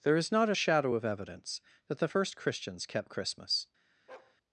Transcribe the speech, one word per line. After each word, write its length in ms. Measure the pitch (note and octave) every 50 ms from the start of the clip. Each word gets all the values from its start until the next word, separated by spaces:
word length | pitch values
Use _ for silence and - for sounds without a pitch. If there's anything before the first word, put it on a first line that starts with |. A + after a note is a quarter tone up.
| -
"There 120 | D3 D3+
is 160 | E3 E3 -
not 180 | G#3+ A3 A3+ G#3+
a 60 | G3
shadow 420 | - - - D#3+ D3+ C#3 B2+ A#2+
of 100 | A2+ A2+
evidence 560 | A2+ G#2 G2 G2 F2+ F2 F2 _ - - - _ _ _ _ _
that 100 | _ D3+
the 100 | - E3+
first 300 | D3+ - G3 F#3+ - -
Christians 500 | - - D3 A#2+ - - G2+ F#2 F2 -
kept 240 | - - A2 G#2 _
Christmas. 580 | - - F#2 - - - G#2 - - - - _ _ _ _ _ _ _ _ - - - _ _ _ _ _ _